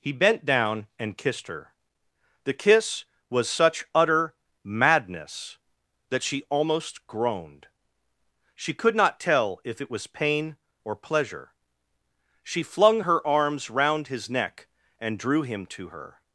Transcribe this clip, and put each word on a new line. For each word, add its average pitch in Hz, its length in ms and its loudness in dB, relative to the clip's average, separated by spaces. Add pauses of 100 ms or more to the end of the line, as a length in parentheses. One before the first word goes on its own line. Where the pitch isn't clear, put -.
He 143 100 -6
bent 190 340 2
down 110 420 0 (100)
and 107 200 -6
kissed - 300 -4
her. 76 260 -14 (720)
The 135 100 -4
kiss - 520 2 (240)
was 123 180 0
such - 460 2
utter 160 400 2 (300)
madness 107 960 0 (500)
that 127 140 -2
she 139 260 -6
almost 156 560 -4
groaned. 95 640 -6 (880)
She - 180 -8
could 226 220 0
not 202 240 2
tell 117 440 0
if 117 160 -8
it 143 120 -10
was 110 160 -8
pain 151 500 -4 (280)
or 107 100 -6
pleasure. 101 560 -4 (920)
She - 200 -6
flung 220 380 4
her 175 280 2
arms 147 440 0
round 143 380 0
his 117 220 -8
neck 120 380 -4 (320)
and 110 180 -4
drew 143 240 0
him 107 240 -6
to 90 220 -14
her. 80 320 -16 (160)